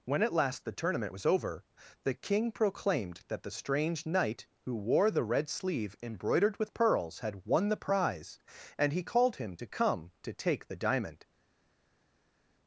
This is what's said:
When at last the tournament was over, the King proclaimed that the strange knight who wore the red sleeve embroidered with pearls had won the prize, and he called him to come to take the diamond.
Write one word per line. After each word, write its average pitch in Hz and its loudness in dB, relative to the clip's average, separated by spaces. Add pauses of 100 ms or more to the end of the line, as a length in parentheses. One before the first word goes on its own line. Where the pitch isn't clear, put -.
When 151 2
at 220 0
last 139 0
the 113 -2
tournament 131 -2
was 95 -6
over, 107 0 (400)
the 135 2
King 214 0
proclaimed 160 0
that 107 -6
the 101 -6
strange 151 -2
knight 156 -2 (140)
who 123 -4
wore 143 4
the 151 2
red 127 0
sleeve 127 -4
embroidered 120 2
with - -4
pearls 117 2
had 101 -6
won 170 4
the 208 0
prize, 151 -2 (400)
and 143 2
he 175 0
called 240 2
him 98 -6
to 117 -10
come 107 0 (140)
to 107 -4
take - -2
the 95 -8
diamond. 104 -2 (1400)